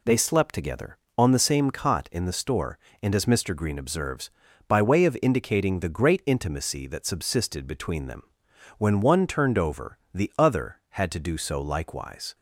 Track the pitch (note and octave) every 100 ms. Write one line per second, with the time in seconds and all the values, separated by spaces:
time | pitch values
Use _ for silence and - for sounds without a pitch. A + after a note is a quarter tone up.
0 | - A#2 - D#3+ - - C#2+ B1+ - -
1 | _ - B2 B2+ - D3 C#3 - C#3+ G2
2 | - E2+ F2+ - - A2+ C2 - _ _
3 | G#2 G2+ A#2+ A#2 - D#2 D#2+ C#2+ C2+ D#2+
4 | C#2 B1+ - _ _ _ _ G#2+ G#2 D#3+
5 | F3 A#2+ B2+ B2+ - G#2 F#2+ F#2 F2 D#2+
6 | C#3 F#3 - B2+ F2 C#2+ - C#2 C2+ D2+
7 | - E2+ - B2+ - D2 C2+ D2 - E2
8 | C2 - _ _ _ _ - - G#3+ G2+
9 | A#2 F3+ F#3 - C#3 G#2 D#2+ C2+ A#1 -
10 | _ F2+ G#2 - D#3 F#2+ A#1+ - _ -
11 | F#2 E2+ D#2 D#2+ - D2 C#2+ D2 E2 C2+
12 | - G1+ - -